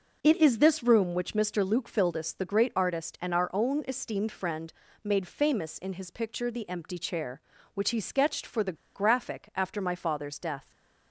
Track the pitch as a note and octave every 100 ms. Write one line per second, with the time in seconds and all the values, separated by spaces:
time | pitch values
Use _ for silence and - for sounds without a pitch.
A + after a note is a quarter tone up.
0 | _ _ C#4+ D#4+ D#4 A3 D4+ - A#3+ A3+
1 | F3+ F3 F3+ G#3 G#3 G#3+ F#3+ A#3 - -
2 | F3 E3 D#3 - F3+ G#3 A#3+ - F3+ E3
3 | - - F3+ F3 F3+ G3 B3+ C#4+ - B3+
4 | - G3+ G#3+ - F3 D#3+ E3 _ _ _
5 | G#3 G3+ F#3 - D4+ A#3+ D#3+ - F#3+ F3+
6 | - - A3+ - A#3+ A#3 A3 F3+ D#3+ F3
7 | - E3 C3+ C#3+ _ _ _ - G3+ A#3
8 | - - D4 - - A#3 F#3 E3 _ -
9 | G3+ B3 - C#3 - - F#3 G#3 F#3 F3+
10 | E3 D3+ D3 - E3+ C#3 _ _ _ _
11 | _